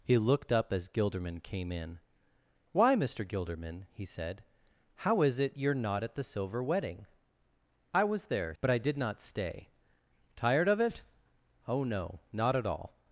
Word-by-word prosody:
He 125 - +6
looked 125 +4 +3
up 115 -2 +3
as 95 -1 -2
Gilderman 95 -5 -2
came 90 -4 -6
in. 85 0 -7 0.7
"Why, 230 +11 +7
Mister 125 - 0
Gilderman," 85 -2 -6
he 95 +3 -9
said, 90 +1 -7 0.5
"how - - +3
is 140 -4 +5
it 140 0 0
you're 140 +1 +2
not 105 -4 -1
at 115 - -6
the 140 - -3
silver 110 +1 -3
wedding?" 155 - -1 0.9
"I 190 +3 +6
was 210 -2 -1
there," 80 -1 -2
"but 130 - +3
I 120 - +4
did 145 +5 0
not 115 -7 -2
stay." - - -6 0.7
"Tired 140 +11 +4
of 205 +1 +5
it?" 230 -1 +1 0.6
"Oh 130 +4 0
no; 95 -7 -4
not 115 +5 +2
at 125 -5 +1
all." 80 - -5
115 Hz, 170 wpm, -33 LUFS, 95-140 Hz, 0.9 s, Why